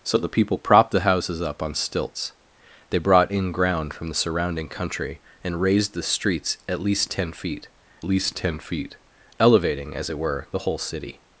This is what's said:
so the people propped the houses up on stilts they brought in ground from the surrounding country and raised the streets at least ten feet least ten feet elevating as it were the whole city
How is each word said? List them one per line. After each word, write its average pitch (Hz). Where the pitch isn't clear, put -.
so -
the 82
people 101
propped -
the 95
houses 90
up 78
on 76
stilts -
they -
brought 90
in 95
ground 82
from 85
the 78
surrounding 85
country 78
and 85
raised 98
the 82
streets -
at 87
least 101
ten 87
feet -
least 95
ten 80
feet -
elevating 82
as 76
it 78
were 73
the 95
whole 80
city -